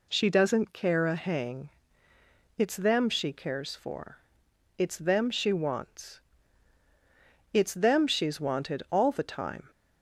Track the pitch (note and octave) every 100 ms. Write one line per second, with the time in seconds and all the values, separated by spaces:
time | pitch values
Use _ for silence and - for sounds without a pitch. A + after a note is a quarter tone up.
0 | _ - G#3+ F#3+ G3 A3+ G#3 - F#3+ E3
1 | E3 D#3+ F#3+ D#3+ A#2+ C3 C#3+ _ _ _
2 | _ _ _ _ _ - G3+ - G3 A#3
3 | A#3+ - D3+ - D#3+ C3+ D3 - - C2+
4 | - - _ _ _ _ _ - F3+ -
5 | E3 G3 A#3+ A3+ G#3 F#3 D3+ B2 - -
6 | - - _ _ _ _ _ _ _ _
7 | _ _ _ _ _ A3 F#3 F3+ G#3+ D4
8 | D4+ - D#3 D3 C#3 C3+ C#3 C#3 - F3+
9 | C4 - - - E2 A1+ - _ _ _